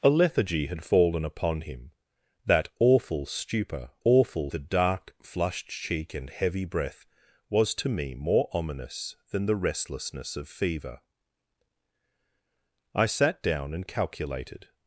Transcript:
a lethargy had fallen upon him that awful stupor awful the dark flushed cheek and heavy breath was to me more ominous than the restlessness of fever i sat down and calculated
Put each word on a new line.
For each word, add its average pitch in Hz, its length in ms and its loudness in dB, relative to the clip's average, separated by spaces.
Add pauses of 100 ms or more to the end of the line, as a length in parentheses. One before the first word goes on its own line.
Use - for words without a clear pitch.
a 143 60 8
lethargy 127 560 2
had 82 180 -6
fallen 85 400 4
upon 80 380 -2
him 69 320 -12 (540)
that 82 240 2 (100)
awful 117 460 4
stupor - 640 -6 (140)
awful 113 460 4
the 78 100 -4
dark 90 640 0
flushed - 480 -4
cheek - 440 -6
and 69 160 -8
heavy 95 360 -2
breath 80 400 -4 (440)
was 107 260 2
to - 140 -4
me 76 240 -2
more 82 380 2
ominous 73 640 -6 (160)
than 101 140 -2
the 107 100 2
restlessness 76 800 -4
of 73 140 -8
fever 76 500 -4 (1900)
i 107 120 4
sat - 360 0
down 73 320 -2
and 90 140 -6
calculated 71 800 -6 (180)